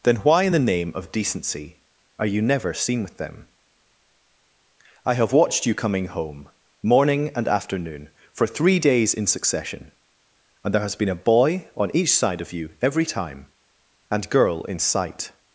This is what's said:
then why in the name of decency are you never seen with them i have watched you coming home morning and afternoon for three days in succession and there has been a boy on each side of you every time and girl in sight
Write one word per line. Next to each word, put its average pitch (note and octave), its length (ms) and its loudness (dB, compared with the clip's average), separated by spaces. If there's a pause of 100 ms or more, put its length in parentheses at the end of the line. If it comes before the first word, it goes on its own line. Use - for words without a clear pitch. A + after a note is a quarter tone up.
then A#2+ 220 2
why E3 180 4
in F#3+ 100 2
the D3+ 160 4
name F2 280 0
of F2+ 160 -8
decency - 680 -6 (360)
are G#2+ 140 -2
you G#2 100 0
never A#2 320 0
seen B2 300 -2
with F#2+ 160 -8
them D#2 300 -10 (1600)
i B2 100 2
have A#2+ 180 2
watched - 320 4
you A#2 80 2
coming G2 340 -2
home D2+ 440 -8 (320)
morning C#3+ 520 4
and A2+ 140 -2
afternoon E2+ 640 -4 (200)
for - 160 2
three F3+ 320 2
days B2+ 360 2
in G#2+ 100 -4
succession - 680 -4 (680)
and G2+ 120 -2
there G#2 100 2
has G2+ 100 -6
been G2 180 0
a F2+ 100 -8
boy C#3 520 2
on G2+ 200 -2
each E3+ 180 2
side F2+ 300 0
of - 100 -10
you D#2+ 160 -6 (140)
every D3+ 240 0
time D2 420 -8 (640)
and G#2 160 -2
girl F#2+ 360 2
in F2+ 160 -6
sight - 520 -4 (220)